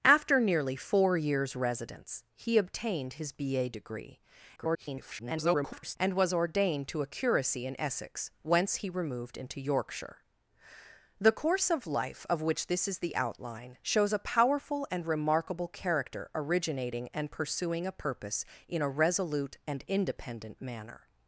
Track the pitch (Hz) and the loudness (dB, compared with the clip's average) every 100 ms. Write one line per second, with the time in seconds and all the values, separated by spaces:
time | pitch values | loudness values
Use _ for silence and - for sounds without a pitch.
0 | 254 294 - 269 220 165 135 135 - 196 | 8 6 6 4 6 4 0 -4 2 6
1 | 190 175 151 139 135 127 123 120 110 107 | 6 4 2 2 0 0 0 0 -6 -10
2 | - - _ _ - 226 180 - 233 170 | -14 -16 _ _ 2 2 2 -4 -2 -2
3 | 127 143 147 - 139 131 127 110 - 110 | -4 -6 -8 -4 0 0 0 -4 -8 -8
4 | 113 - _ - - - 160 165 - 135 | -8 -18 _ -20 -20 -6 -2 -2 -2 -8
5 | - - 120 160 156 147 139 - - - | -8 -10 -4 0 2 2 0 -8 -12 -2
6 | 190 185 185 175 170 202 196 147 135 156 | 0 2 2 2 2 2 2 0 -2 -4
7 | 139 - 254 180 131 127 127 131 143 - | -4 0 2 2 0 -4 -4 -4 -4 -4
8 | - - - _ 151 170 196 - 190 180 | -8 -10 -10 _ 2 2 2 -2 -4 -4
9 | 165 123 120 - 127 143 135 139 - - | -4 -4 -6 -8 -8 -6 0 0 0 -8
10 | - - _ _ _ _ - - - - | -10 -14 _ _ _ _ -20 -20 -20 -20
11 | _ _ 214 220 311 381 - 311 175 135 | _ _ 4 4 0 2 2 0 0 -2
12 | 127 - - 160 156 156 - 180 - 185 | -2 -8 -2 0 2 0 -2 -2 -2 -4
13 | 170 - 123 - 120 113 127 123 - 214 | -2 -2 -4 -4 -10 -10 -12 -10 0 2
14 | 208 202 - 233 247 285 - 285 277 180 | 2 0 0 4 4 4 -2 -6 -4 -4
15 | 160 156 151 160 - 175 175 - 185 156 | -2 0 4 2 2 -6 -6 -4 0 0
16 | - 104 - - 147 175 170 135 123 120 | 0 -8 -6 -4 0 0 0 -2 -2 -4
17 | 123 147 147 - 151 - 175 170 185 - | -4 -4 -4 -4 -4 -2 -2 -2 -4 -4
18 | 147 127 - - - - - 160 143 135 | -6 -4 -6 -6 -8 -14 -6 -2 0 2
19 | 160 180 175 147 139 - - 143 - 190 | 2 2 0 0 -2 -6 -6 -6 -2 0
20 | 170 - - 117 110 - 127 117 110 - | 0 -2 -8 -8 -10 -10 -10 -8 -12 -16
21 | _ _ | _ _